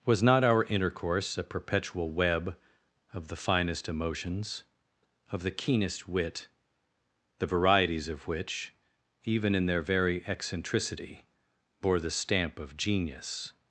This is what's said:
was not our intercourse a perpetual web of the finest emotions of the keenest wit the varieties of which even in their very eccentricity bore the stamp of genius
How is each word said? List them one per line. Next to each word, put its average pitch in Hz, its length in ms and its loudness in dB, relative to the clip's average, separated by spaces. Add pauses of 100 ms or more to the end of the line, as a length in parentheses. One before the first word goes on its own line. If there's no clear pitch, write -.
was 110 200 4
not 127 200 6
our 113 200 4
intercourse 92 720 -2
a 90 60 -6
perpetual 92 640 -4
web 85 460 0 (580)
of 85 140 -8
the 95 80 -8
finest 87 520 0
emotions 82 760 -4 (680)
of 90 120 -4
the 92 80 -2
keenest 104 560 0
wit 87 400 -2 (920)
the - 80 0
varieties 87 640 4
of 78 200 -8
which - 460 -6 (520)
even 107 280 2
in 92 140 2
their 87 160 2
very 90 420 2
eccentricity - 1000 -4 (560)
bore 92 180 4
the 80 100 -2
stamp 87 480 -2
of 73 180 -12
genius 87 760 -4 (160)